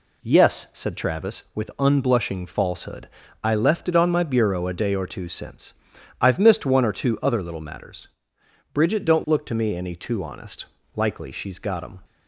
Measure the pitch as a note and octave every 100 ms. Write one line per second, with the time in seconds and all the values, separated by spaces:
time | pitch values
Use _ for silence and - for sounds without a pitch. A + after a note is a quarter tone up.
0 | _ _ A2 D#3 D#3+ - - - A2 F2+
1 | F2+ D#2+ F#2+ - _ - - - C#3 C#3+
2 | B2+ B2 - F#2+ F2+ - F#2+ F2 - -
3 | - - - _ A2 A2 B2 E3+ - E3+
4 | F3 F3 D#3+ B2+ G#2+ F#2 F2+ F2+ G#2 G2
5 | F#2 - F2 - C#2 - - _ _ -
6 | - - B2 B2+ A3 - C3+ C3 A#2+ G2
7 | B2+ A2+ C#3+ G#2 E2+ E2 D2+ - - -
8 | - _ _ _ _ _ _ - E3 G#3
9 | D#3 D#3+ - D3+ - A2+ A2 F2 F2+ E2+
10 | - A2+ D#2 A1 - - - _ _ G#2
11 | A2 - C#2+ - G2+ F2+ G2+ F2+ B1 F#2+
12 | - _